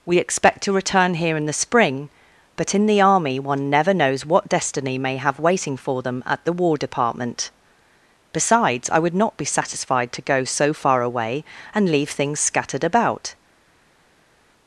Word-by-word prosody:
We 175 0 +2
expect 175 - +2
to 200 - 0
return 185 -2 +2
here 165 -1 -1
in 150 - -3
the 150 - -3
spring, 145 - +2 0.5
but 165 +4 -2
in 205 +2 +3
the 210 -2 +4
Army 185 -9 +4
one 140 0 -3
never 150 +7 +3
knows 135 -6 +1
what 185 +6 +1
destiny 145 -6 -2
may 130 0 -3
have 140 +1 -2
waiting 165 -4 0
for 130 0 -5
them 125 -1 -6
at 140 - -3
the 165 - -1
War 175 -3 +1
Department. 120 -3 -4 0.8
Besides, 160 - +2
I 165 - +3
would 175 +2 -1
not 220 +3 0
be 150 - -6
satisfied 125 -2 -2
to - - -8
go 135 -2 0
so 145 +3 +1
far 135 -5 +1
away 120 +3 -3 0.3
and 200 -5 +2
leave 145 0 +1
things 145 0 -3
scattered 140 - 0
about. 205 +8 0
150 Hz, 170 wpm, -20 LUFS, 135-180 Hz, 0.8 s, the